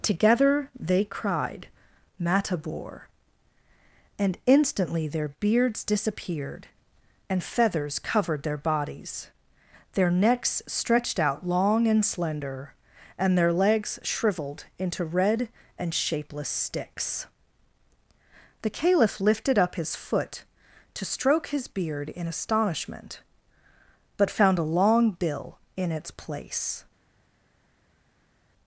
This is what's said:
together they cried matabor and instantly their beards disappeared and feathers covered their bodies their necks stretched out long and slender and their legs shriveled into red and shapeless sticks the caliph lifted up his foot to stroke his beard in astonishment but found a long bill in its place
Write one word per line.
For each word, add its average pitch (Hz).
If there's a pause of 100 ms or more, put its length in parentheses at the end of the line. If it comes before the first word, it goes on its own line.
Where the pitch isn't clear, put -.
together 269
they 185
cried 180 (520)
matabor 170 (1120)
and 196 (100)
instantly 170
their 151
beards 214
disappeared 156 (640)
and 185
feathers 165
covered 165
their 151
bodies 147 (640)
their 180
necks 208
stretched -
out 151
long 196
and 220
slender 147 (460)
and 185
their 170
legs 208
shriveled 160 (140)
into 180
red 202 (280)
and 170
shapeless 151
sticks - (1400)
the 220
caliph 320
lifted 214
up 180
his 160
foot - (520)
to -
stroke 311
his 277
beard 151
in 170
astonishment - (960)
but 202
found 190
a 160
long 220
bill 156 (180)
in 180
its 156
place - (1800)